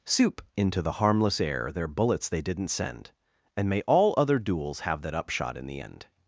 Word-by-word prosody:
Soup 245 -6 +3
into 95 -2 +1
the 80 -1 -2
harmless 105 0 +3
air 70 -4 -2
Their 85 -2 -4
bullets 75 - 0
they 85 - -2
didn't 95 +2 -4
send; - - -4 0.4
And 100 0 -1
may 100 +1 0
all 205 +4 +6
other 145 -1 +4
duels 80 -9 -4
have - - -2
That - - -6
upshot - - -3
in 65 +2 -11
the 70 0 -9
end! 70 - -14
95 Hz, 200 wpm, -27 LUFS, 80-105 Hz, 0.4 s, all